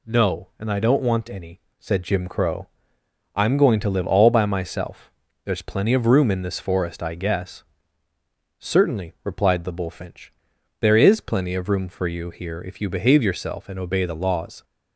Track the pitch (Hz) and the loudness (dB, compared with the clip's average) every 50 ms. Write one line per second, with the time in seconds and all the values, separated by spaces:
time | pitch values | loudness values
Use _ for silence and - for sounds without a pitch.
0 | _ 110 113 120 110 95 85 82 87 _ _ _ 110 110 104 101 101 113 135 - | _ 0 2 2 2 2 0 -4 -10 _ _ _ -6 -4 -2 0 2 2 0 2
1 | 131 120 113 113 - - 101 95 85 82 85 _ _ _ _ _ _ - 104 92 | 0 0 -2 -2 -4 -6 -12 -12 -12 -14 -18 _ _ _ _ _ _ -2 -2 -2
2 | 92 - 98 92 90 90 - - 95 85 82 87 - _ _ _ _ _ _ _ | 0 -2 -2 -2 -2 -4 -2 -2 -2 -2 -2 -6 -10 _ _ _ _ _ _ _
3 | _ _ _ _ _ _ _ 101 104 113 131 143 143 127 113 104 101 104 95 95 | _ _ _ _ _ _ _ 0 0 0 2 4 4 4 4 2 0 -2 -2 -2
4 | 87 90 92 98 107 117 117 117 107 104 101 95 95 - - 101 98 - - - | 0 2 4 6 6 6 6 4 2 2 0 -2 -4 -4 -4 -6 -6 -6 -8 -16
5 | - _ _ _ _ _ _ _ _ 104 92 - - - - 98 101 113 123 131 | -20 _ _ _ _ _ _ _ _ -6 -6 -6 -8 -6 -4 -2 0 0 0 2
6 | 117 113 127 147 147 110 95 92 92 90 - - - - 95 95 87 85 - - | 4 4 6 6 4 2 0 -2 -4 -6 -8 -8 -4 -2 0 0 0 -2 -6 -8
7 | 85 82 85 87 92 101 104 87 90 - - - _ _ _ _ _ _ _ _ | -8 -8 -6 -4 -2 -2 -2 -2 -4 -12 -16 -20 _ _ _ _ _ _ _ _
8 | _ _ _ _ _ _ _ _ _ _ _ _ - - - 175 196 185 135 101 | _ _ _ _ _ _ _ _ _ _ _ _ -14 0 2 2 2 2 -2 -6
9 | 87 82 _ _ _ 101 90 - 104 95 92 87 85 90 85 85 87 82 - - | -8 -10 _ _ _ -8 -4 2 2 2 2 2 -2 -6 -6 -6 -8 -8 -8 -12
10 | 90 87 - - - - _ _ _ _ _ _ _ _ _ _ - 107 107 110 | -18 -18 -18 -20 -20 -20 _ _ _ _ _ _ _ _ _ _ 2 4 6 6
11 | 127 180 220 - _ - 117 98 92 90 90 92 90 98 101 95 95 90 - - | 6 6 6 4 _ -4 -4 -2 -2 -2 -4 -4 -2 -2 -2 -2 -2 -8 -6 -6
12 | 92 87 85 87 85 87 - - 90 82 82 85 - 95 - - 104 95 90 87 | -4 -4 -4 -6 -8 -8 -10 -10 -8 -8 -8 -8 -10 -12 -8 -6 -6 -4 -4 0
13 | 92 123 143 151 120 98 87 - - 85 - - - - 95 95 92 87 98 95 | 2 4 4 4 4 0 -2 -2 -6 -8 -8 -8 -10 -10 -8 -8 -4 -2 -2 -2
14 | 92 85 82 80 90 95 92 82 87 98 - - _ _ _ _ _ _ _ | -2 -2 -4 -4 -2 -2 -2 -2 -4 -8 -16 -20 _ _ _ _ _ _ _